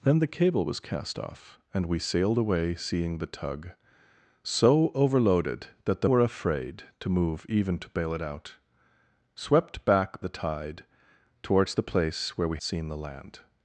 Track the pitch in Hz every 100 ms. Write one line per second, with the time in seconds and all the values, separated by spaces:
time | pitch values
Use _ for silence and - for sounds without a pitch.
0 | 139 156 156 - 180 143 82 85 - 92
1 | - - - - - - _ 95 85 85
2 | - 87 95 117 107 87 85 87 - 87
3 | 85 82 82 - 71 71 85 - _ _
4 | _ _ _ _ - - 117 151 160 135
5 | 139 131 110 90 73 60 - _ - 95
6 | - 123 120 - 90 73 64 92 - _
7 | 92 90 85 80 - 110 98 85 - 87
8 | 82 80 78 73 - - _ _ _ _
9 | _ _ _ - - 147 170 - - 98
10 | 92 - 92 - 82 76 76 78 - _
11 | _ _ _ _ - 95 95 - - 95
12 | 80 - - - 85 82 - 85 80 76
13 | 76 67 - - _ _